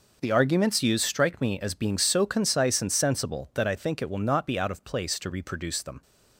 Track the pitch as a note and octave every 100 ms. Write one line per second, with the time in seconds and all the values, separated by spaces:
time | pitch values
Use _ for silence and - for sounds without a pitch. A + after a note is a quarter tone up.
0 | _ _ A#2+ A2 C3+ E3+ G#3+ - A#2 A2
1 | - - D3 - B2 G2 G2+ F2+ G#2+ G2
2 | - F3+ G3+ A3+ G3 D3 C3 - G2+ -
3 | C#3+ C3 D#2+ D2+ C2+ - G#2 F#2+ D#3+ D#3+
4 | G2+ G2 G#2+ D3 - G2+ F#2+ F#2 - B2
5 | E2+ - F#2 F#2 - E2+ E2+ - - C2
6 | _ _ _